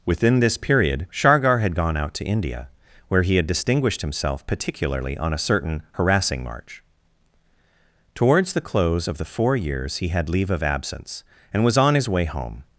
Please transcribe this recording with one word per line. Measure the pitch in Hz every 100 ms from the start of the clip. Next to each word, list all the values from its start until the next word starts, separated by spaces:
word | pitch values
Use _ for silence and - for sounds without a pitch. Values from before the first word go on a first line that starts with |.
Within | - 87 117 123
this | 117 -
period | - 135 80 69 90
Shargar | - 143 147 131 120
had | 104
gone | 82 82 78
out | 73
to | -
India, | - 107 78 60 65 _ _ - _
where | 92
he | 90 92
had | 80
distinguished | 87 - 135 127 -
himself | 76 69 73 67 -
particularly | - - - 78 67 65 69
on | 80
a | 76
certain | - 104 80 78 -
harassing | - 90 98 - 67
march. | 62 57 - - _ _ _ _ _ _ _ _ _ _ _ _ _
Towards | - 120 165 180
the | 170
close | - 110 85 85 82
of | 78
the |
four | 82 - 117 135
years | 78 67 67 -
he | 87
had | 87 78
leave | 90 95
of | 85
absence, | 76 69 - 71 - - _ _ _
and | 101
was | 117 123
on | 139
his | 147 117
way | 92
home. | 82 73 60 57 -